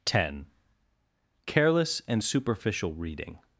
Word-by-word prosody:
Ten, 70 Hz, -1 st, 0 dB, 1.0 s
"Careless 160 Hz, +1 st, +3 dB
and 110 Hz, -3 st, 0 dB
superficial 110 Hz, -, -1 dB
reading." 80 Hz, -1 st, -10 dB
110 Hz, 85 wpm, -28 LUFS, -, 1.0 s, Careless